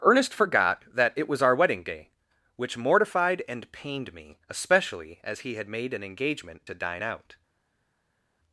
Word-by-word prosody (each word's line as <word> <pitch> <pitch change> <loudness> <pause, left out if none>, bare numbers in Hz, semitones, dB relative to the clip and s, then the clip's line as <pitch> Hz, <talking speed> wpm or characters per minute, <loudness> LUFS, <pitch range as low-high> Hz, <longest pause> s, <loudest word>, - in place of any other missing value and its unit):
Ernest 260 +2 +6
forgot 215 -3 +3
that 120 -2 +3
it 155 - -2
was 140 -2 -1
our 125 -1 +7
wedding 90 - +3
day, 75 -2 -10 0.5
which 125 0 -6
mortified 180 - +3
and 120 -2 -10
pained 140 - -9
me, 75 -3 -20
especially 80 +2 +1
as 105 - -7
he 125 -3 -7
had 110 -1 -8
made 115 +4 -6
an 100 - -6
engagement 95 - -5
to - - -12
dine 85 0 -5
out. - - -7
120 Hz, 160 wpm, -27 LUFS, 95-145 Hz, 0.5 s, our